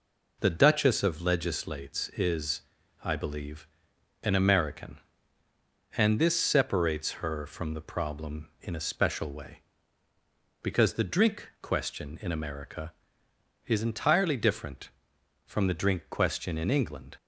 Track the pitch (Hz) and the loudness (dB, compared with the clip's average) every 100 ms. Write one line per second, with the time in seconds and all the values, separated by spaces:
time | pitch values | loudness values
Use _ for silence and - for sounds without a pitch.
0 | _ _ _ _ 92 82 143 147 135 - | _ _ _ _ -2 6 6 6 2 2
1 | 95 80 90 90 85 78 - 71 69 - | 0 0 0 0 0 -4 -6 -8 -8 -8
2 | - - 90 82 76 - _ _ _ _ | -8 -2 0 0 -2 -6 _ _ _ _
3 | - 80 76 73 73 80 - _ _ _ | -4 -2 -2 -4 -8 -10 -16 _ _ _
4 | _ _ 104 95 95 95 76 - - - | _ _ 0 4 6 4 2 -6 -14 -14
5 | _ _ _ _ _ _ _ _ _ - | _ _ _ _ _ _ _ _ _ 2
6 | 107 107 165 - - 143 - 95 82 78 | 2 4 2 2 2 2 4 2 2 0
7 | - - 82 78 73 - 82 78 - - | -4 -4 -4 -4 -6 -6 -4 -4 -6 -4
8 | 78 76 78 76 73 _ - 82 - - | -4 -4 -6 -8 -10 _ -8 -6 -6 0
9 | 95 - 78 71 71 - _ _ _ _ | 0 0 -6 -6 -12 -18 _ _ _ _
10 | _ _ _ _ _ _ - 95 113 - | _ _ _ _ _ _ -2 4 4 4
11 | 95 170 220 185 - _ - 80 - - | 0 4 2 2 -16 _ -2 -2 -2 -8
12 | 73 78 95 80 76 71 71 - 80 _ | -8 -6 -4 -2 -4 -6 -8 -8 -8 _
13 | _ _ _ _ _ _ - 110 113 110 | _ _ _ _ _ _ -2 0 0 0
14 | 151 175 185 131 107 - 76 69 - _ | 2 2 2 2 2 0 -8 -10 -16 _
15 | _ _ _ _ _ - 95 82 98 92 | _ _ _ _ _ 2 2 4 2 0
16 | - - 87 - - 80 85 143 92 69 | -4 0 0 0 -4 0 2 0 0 -6
17 | 65 - | -12 -18